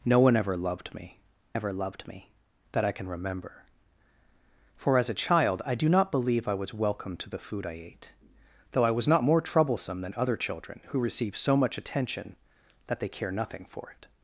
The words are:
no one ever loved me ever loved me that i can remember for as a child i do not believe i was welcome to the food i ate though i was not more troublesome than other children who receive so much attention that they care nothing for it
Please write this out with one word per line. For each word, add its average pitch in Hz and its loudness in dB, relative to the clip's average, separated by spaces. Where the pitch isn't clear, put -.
no 123 6
one 127 8
ever 98 0
loved 90 -4
me 90 -16
ever 104 -4
loved 95 -6
me 95 -16
that 110 0
i 101 0
can 95 -8
remember 92 -8
for 135 2
as 120 2
a 107 -2
child 123 2
i 135 -2
do 151 2
not 185 4
believe 120 0
i 104 0
was 98 -4
welcome 104 -2
to - -10
the 92 -8
food 101 -8
i 85 -6
ate 82 -14
though 123 4
i 117 4
was 117 0
not 151 6
more 160 6
troublesome 127 0
than 92 -6
other 120 0
children - -8
who 139 -2
receive 117 -2
so 139 2
much 135 2
attention - -6
that - -4
they 101 -2
care 95 -6
nothing 107 -6
for - -12
it - -20